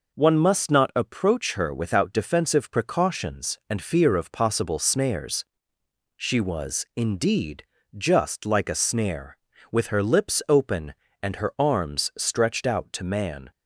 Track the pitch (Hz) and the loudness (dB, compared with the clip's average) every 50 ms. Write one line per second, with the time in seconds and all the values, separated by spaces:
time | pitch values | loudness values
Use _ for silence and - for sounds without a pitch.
0 | _ _ _ - 143 160 160 156 160 185 202 - - - 147 139 135 - _ 123 | _ _ _ 2 4 4 6 6 4 4 2 2 0 2 4 4 4 4 _ -2
1 | 113 _ - - - 190 247 - - - - 107 87 76 69 67 85 - - 101 | -2 _ -6 0 2 2 2 2 -2 -6 -2 -2 -2 -2 -2 -4 -4 0 2 2
2 | 92 92 - 110 - - - 170 165 - - 147 - - - 127 110 - - 170 | 2 2 0 -4 -2 2 0 0 0 2 0 0 0 0 -4 -4 -4 -2 -2 0
3 | 180 190 170 - - 82 69 67 67 - - _ _ _ 104 95 - - - 175 | 0 0 -2 -4 -8 -8 -8 -8 -8 -8 -8 _ _ _ -6 -6 -4 -2 2 4
4 | 170 135 98 85 80 - - - 117 110 - - 98 87 80 76 - - - 131 | 4 4 4 2 -2 -4 -2 0 0 0 0 -2 -2 -2 -2 -2 0 0 0 0
5 | 135 131 104 76 67 58 - - - _ _ _ _ _ _ _ _ _ _ _ | 0 0 -2 -4 -4 -6 -8 -8 -8 _ _ _ _ _ _ _ _ _ _ _
6 | _ _ _ _ - - 131 120 101 92 85 78 73 69 - - - _ _ 120 | _ _ _ _ -6 -2 0 0 0 0 -4 -4 -6 -4 -6 -6 -6 _ _ -2
7 | 117 110 101 87 127 196 220 170 92 76 76 - _ _ _ _ _ _ - 104 | -2 -2 -2 0 0 0 0 0 -2 -4 -10 -14 _ _ _ _ _ _ -12 -6
8 | - 156 180 139 78 - - - - 107 107 104 98 - 92 - - - - 117 | 0 2 2 2 2 0 -8 -8 -2 2 2 2 2 0 -2 -2 -2 -2 0 0
9 | 110 98 82 71 69 71 - _ _ _ _ _ - _ - 117 113 - 107 101 | -2 -2 -2 -6 -8 -16 -20 _ _ _ _ _ -14 _ 0 0 0 2 0 0
10 | 101 107 139 196 214 - - - - - 147 143 131 - 104 85 78 71 - _ | 2 4 2 2 2 0 -4 -2 2 4 4 4 4 2 -4 -4 -4 -8 -14 _
11 | _ _ _ _ - 101 90 - 104 98 _ - 143 151 131 101 85 73 71 71 | _ _ _ _ -6 -6 -4 -2 -4 -4 _ 0 0 2 2 0 -2 -2 -4 -4
12 | - - _ - - - - 117 117 117 - - - 127 113 92 - _ - - | -4 -6 _ -4 -6 -4 2 2 0 2 0 -2 -2 0 -2 -2 -4 _ -10 -8
13 | 92 90 98 104 104 87 76 69 65 65 _ _ _ | -6 -4 -2 -2 -2 -4 -6 -10 -14 -18 _ _ _